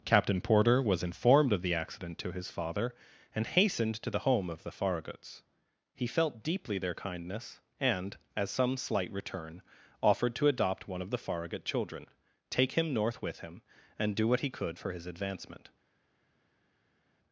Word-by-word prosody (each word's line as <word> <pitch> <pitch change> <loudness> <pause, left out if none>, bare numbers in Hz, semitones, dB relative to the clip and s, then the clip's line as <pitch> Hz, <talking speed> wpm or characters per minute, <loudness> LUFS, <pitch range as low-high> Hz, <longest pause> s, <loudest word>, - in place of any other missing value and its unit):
Captain 95 -3 +5
Porter 120 +5 +6
was 95 -9 +1
informed 120 +9 +6
of 95 - +1
the 90 -1 +1
accident 85 +1 -4
to 90 - -5
his 90 0 -7
father, 85 +9 -3 0.4
and 110 +1 -1
hastened 150 - +3
to 110 - -5
the - - -3
home 120 -10 +3
of 80 -1 -8
the - - -7
Farraguts. - - -4 0.5
He 125 -2 -2
felt 135 -2 0
deeply 155 - -2
their 90 -2 -2
kindness, 90 +5 -7 0.2
and 95 +2 +1 0.2
as 100 -2 0
some 130 +4 +2
slight 100 -7 -1
return, 90 -3 -7 0.4
offered 120 -1 +4
to 145 +2 +4
adopt 100 -10 +1
one 90 -1 -4
of 90 - -8
the 125 - 0
Farragut 85 -7 -5
children, - - -3 0.4
take 130 +1 +3
him 165 -2 +1
North 115 -1 0
with - - -5
him, - - -12 0.4
and 105 -1 0
do 110 - +3
what 125 +2 +4
he 140 - -1
could 85 -9 -5
for - - -5
his 90 -1 -9
advancement. 95 +2 -7
105 Hz, 170 wpm, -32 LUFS, 90-125 Hz, 0.5 s, Porter